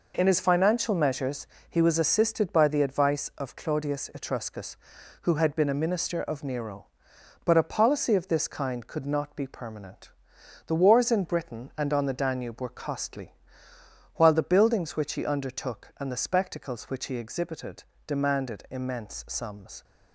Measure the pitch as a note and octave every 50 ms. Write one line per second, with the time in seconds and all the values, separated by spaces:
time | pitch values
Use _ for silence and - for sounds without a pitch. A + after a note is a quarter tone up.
0 | _ _ - - F#3 F#3+ F#3 - - F#3 F3 F3 F#3 G3+ A#3 A#3+ - - G3+ E3+
1 | D#3 C#3 B2+ - C#3 C3 D3 - - _ - - - - - E3+ E3 E3 D#3 D#3+
2 | D#3+ - - - A3+ A3 - - G#3 - - E3 D3+ D3 D3 D3 C#3+ C#3 - -
3 | C#3+ C#3+ D3 C#3+ - - _ - C#3 - - - - D#3+ D3+ D#3 D3+ C#3+ C#3+ C#3
4 | - - - - - - C3+ A#2 - - _ G#2+ G2 - - _ _ - - -
5 | - - - _ - F3 D#3+ D3 E3 D3+ - - D3+ C#3+ C#3 C#3+ D#3 E3+ F3+ E3+
6 | - - - E3 - - D3+ C#3 D3+ C#3 B2+ A#2+ A2+ G#2+ G2 G2+ - _ _ _
7 | _ _ - - - - - _ _ - E3 E3 D#3+ - - - A3 B3 D4 C#4
8 | - - G#3+ F#3 E3 - E3 D#3 - - - - C#3+ C3 B2+ B2 A#2 - - D3
9 | C3+ C#3+ D3 D3 D3 - _ - C#3+ C3 - - B2+ A2+ A2 G#2 G2+ F#2+ G#2 _
10 | - - _ _ _ _ _ - - - - - _ - D#3+ E3 F3+ G3 A3 B3
11 | A#3+ - A#3+ G#3 F3+ - F3 E3+ - - B2 A2+ B2 D3 - - D3 D3 D3 C#3+
12 | C#3 C#3 C3 - C#3 C3+ B2+ B2+ B2 A#2+ A2+ - B2+ A#2+ _ - - - C3+ -
13 | - - - G#2+ F#2+ - _ _ _ _ - - - - - - - - - _
14 | _ _ _ - E3 D#3+ D#3 D#3+ D3 - F3+ F#3+ G#3+ A3+ A3+ G3 E3+ - - D#3
15 | D3 - - D3 - - D3 C#3+ C3+ C3 - - - C3 A#2+ _ - - _ _
16 | C#3+ C3+ B2+ A#2 - - - F3+ F#3+ - - C#3+ - - B2 A2+ - - C#3 C3
17 | - - C3 A#2+ A2+ A2 - - E3+ - E3 - - G#2 F2+ - - _ _ _
18 | _ - D3 C#3 C#3 C#3+ C#3 C#3 C3+ B2+ A2 G2+ - - C3 C3 B2+ B2+ B2+ A#2+
19 | G#2+ G2+ - - - - - - A#2+ A2 G2+ G#2 F#2 - - - _ _ _ _
20 | _ _